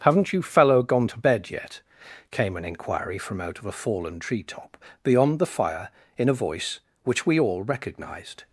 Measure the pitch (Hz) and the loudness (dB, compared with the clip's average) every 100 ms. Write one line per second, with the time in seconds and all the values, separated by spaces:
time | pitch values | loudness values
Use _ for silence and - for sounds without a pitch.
0 | 156 170 196 185 - - 143 127 123 127 | 6 4 2 -2 2 6 8 6 4 2
1 | 117 117 135 117 - - - - _ _ | 2 0 2 2 -2 -10 -12 -18 _ _
2 | - - _ - 101 87 85 85 - 87 | -20 -20 _ -4 -2 -4 -8 -8 -6 -4
3 | - 95 - 95 85 80 101 - 123 98 | -4 -8 -8 -6 -8 -8 -10 -6 -4 -4
4 | 82 85 - 117 - - - - - - | -6 -10 -6 -6 -6 -16 -18 -20 -20 -6
5 | 135 123 143 151 170 - 87 80 - _ | 2 4 4 2 -2 0 -2 -4 -12 _
6 | _ - 123 127 90 85 - - _ _ | _ -2 0 0 -4 -4 -8 -10 _ _
7 | - 120 - 160 120 90 104 135 - - | -2 0 2 2 0 -2 -4 -6 -6 -12
8 | - - - - - | -14 -16 -16 -20 -20